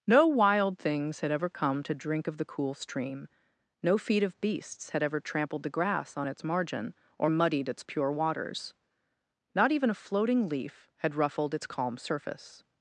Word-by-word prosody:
No 270 +9 +10
wild 205 - +5
things 150 -1 -1
had 155 - -1
ever 150 +4 +1
come 140 -5 -1
to 155 - -2
drink 155 +2 -3
of 165 -2 -4
the 155 - -5
cool 140 -2 -2
stream; 135 0 -6 0.6
no 180 +5 +5
feet 210 -1 +2
of 190 -3 -2
beasts 205 +1 -4
had 155 -1 0
ever 150 +1 0
trampled 150 0 -3
the 150 - -4
grass 170 +2 -1
on 140 -1 -2
its 135 - -6
margin 170 +1 -2 0.2
or 150 - +3
muddied 160 -4 +3
its 125 - -5
pure 140 -2 -1
waters; 160 +2 -2 0.8
not - - +6
even 290 -5 +3
a 215 - +1
floating 220 +4 +1
leaf 145 -6 -6
had 160 -2 -1
ruffled 150 0 0
its 155 - -4
calm 125 -2 -3
surface. 145 +2 -7
155 Hz, 185 wpm, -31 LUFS, 145-190 Hz, 0.8 s, No